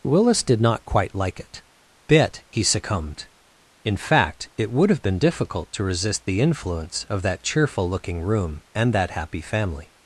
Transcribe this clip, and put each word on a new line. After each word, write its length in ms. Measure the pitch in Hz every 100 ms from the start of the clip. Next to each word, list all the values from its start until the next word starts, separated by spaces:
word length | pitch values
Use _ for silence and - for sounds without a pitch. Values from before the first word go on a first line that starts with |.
Willis 380 | 127 160 240 233
did 180 | - 113
not 260 | 117 110
quite 280 | - 107 92
like 260 | 98 92 -
it, 220 | - - _ _ _ _ -
bit 360 | 151 139 - _
he 140 | 117
succumbed. 640 | - 107 - 98 76 71 - _ _ _ _ _
In 140 | 113 101
fact, 520 | - 156 82 - - -
it 140 | 107
would 180 | 123 202
have 140 | 175
been 160 | 101 92
difficult 520 | 160 - 117 90 78
to 100 | -
resist 420 | 95 87 104 101
the 160 | - 95
influence 640 | 151 151 92 82 80 - -
of 140 | 101
that 220 | 95 87
cheerful 440 | - 156 147 - 90
looking 340 | 92 - 85
room 420 | 87 110 87 76 _
and 200 | 104 120
that 180 | 107 87
happy 300 | - 78 87
family. 520 | - 110 101 71 - _